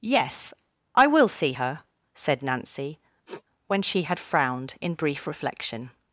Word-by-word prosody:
'Yes, 235 +5 +1 0.4
I 255 - +10
will 295 -3 +7
see 145 -8 +1
her,' 130 +3 -4 0.3
said 145 -4 +1
Nancy, 140 +3 -4 0.7
when 195 -1 +1
she 190 -1 +1
had 175 +2 -3
frowned 130 0 -1
in 175 -1 -3
brief 150 -2 -3
reflection. 125 -4 -6
150 Hz, 135 wpm, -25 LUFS, 130-190 Hz, 0.7 s, I